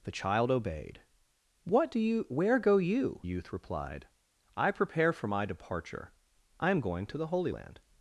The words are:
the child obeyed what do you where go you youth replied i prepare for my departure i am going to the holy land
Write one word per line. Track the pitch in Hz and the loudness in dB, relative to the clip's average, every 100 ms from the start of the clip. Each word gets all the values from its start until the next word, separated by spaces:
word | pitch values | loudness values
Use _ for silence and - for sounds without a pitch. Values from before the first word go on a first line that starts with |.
the | - | -8
child | - 95 107 123 | -6 0 2 2
obeyed | 131 104 78 - - _ _ _ _ _ _ | 2 0 -6 -10 -16 _ _ _ _ _ _
what | - 226 330 | 2 2 2
do | 233 | 0
you | 220 226 - | 2 0 -2
where | 127 196 254 | 0 2 4
go | 202 202 | 6 6
you | 175 240 262 - | 4 0 0 -4
youth | 90 90 - | -4 -4 -4
replied | 92 - 82 71 73 - _ _ _ _ - | -10 -4 -4 -4 -10 -14 _ _ _ _ 0
i | 165 | 0
prepare | 202 196 160 165 | 2 -2 2 2
for | 160 107 | 2 -2
my | 101 104 | -2 -2
departure | 92 - 87 - - - _ _ _ _ - | -6 -6 -6 -6 -12 -12 _ _ _ _ -2
i | 170 | 0
am | 190 | 2
going | 98 87 101 | 0 -2 -4
to | 143 | -6
the | 156 | -2
holy | 180 165 | 0 0
land | 58 - - _ _ | -4 -10 -18 _ _